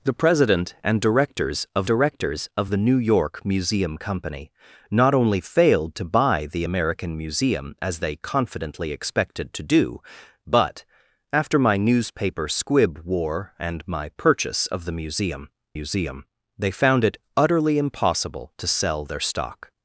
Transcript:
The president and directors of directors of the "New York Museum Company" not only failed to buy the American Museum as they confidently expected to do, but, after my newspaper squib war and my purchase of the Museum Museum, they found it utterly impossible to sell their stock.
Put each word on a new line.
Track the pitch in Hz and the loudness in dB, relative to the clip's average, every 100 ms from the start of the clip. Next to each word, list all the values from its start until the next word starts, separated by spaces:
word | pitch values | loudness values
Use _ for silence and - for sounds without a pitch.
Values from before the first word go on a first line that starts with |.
The | - | -2
president | 123 165 165 120 90 90 - | 2 2 4 4 4 0 -4
and | - 110 | 0 2
directors | 110 120 143 - 69 73 - | 4 2 0 -2 -4 -4 -4
of | - | -4
directors | 98 113 147 _ 73 76 - - | 0 2 2 _ -4 -4 -6 -6
of | 104 | -2
the | 101 | 0
"New | 110 131 | 2 2
York | 110 104 73 - 101 | 4 2 2 -4 -2
Museum | 95 90 104 87 78 | -2 0 0 -2 -4
Company" | - 92 78 71 71 _ - - _ | -6 -6 -6 -10 -14 _ -20 -20 _
not | 107 131 | 4 4
only | 139 113 98 | 4 2 2
failed | - - 175 95 80 | 0 4 4 4 0
to | - | -6
buy | 85 110 135 82 76 | 0 2 2 0 -2
the | 85 | -4
American | 85 90 82 82 87 80 | -2 0 -2 -2 -6 -6
Museum | 80 78 135 82 69 71 | -6 -2 -2 -2 -6 -6
as | 92 80 | -6 -4
they | 82 76 | -6 -6
confidently | - 139 120 - 78 - 80 | -4 -2 -2 -6 -8 -6 -6
expected | 71 - - 95 - 69 | -6 -4 -2 -4 -6 -8
to | - | -10
do, | 78 156 76 60 - - - _ - | 2 2 2 -4 -16 -20 -20 _ 0
but, | 120 87 - _ _ _ _ _ | 2 2 -4 _ _ _ _ _
after | 147 151 151 | -2 2 2
my | 123 98 | 4 4
newspaper | 107 123 110 - 98 - 76 | 4 2 0 -4 -4 -4 -6
squib | - - 139 104 76 | -6 0 4 2 0
war | 82 90 80 82 95 - | -4 -2 -2 -4 -8 -8
and | 85 82 92 | -6 -6 -6
my | 80 76 - | -6 -6 0
purchase | 165 - - - - | 0 2 -2 -6 -4
of | 95 85 | -6 -4
the | 82 | -6
Museum | 78 - 95 71 71 _ _ | -6 -4 -4 -4 -12 _ _
Museum, | 78 73 101 78 67 - _ _ - | -10 -4 -2 -4 -8 -18 _ _ -4
they | 98 - | -4 2
found | 135 131 | 4 4
it | 110 - _ - | 2 -2 _ 0
utterly | 156 170 156 147 | 2 2 2 0
impossible | 143 - 98 85 82 69 60 - | -2 0 0 0 -6 -8 -14 -8
to | - | -6
sell | - 92 76 71 | -2 -2 -2 -6
their | 71 | -6
stock. | - - 62 - - _ | -4 -4 -6 -10 -20 _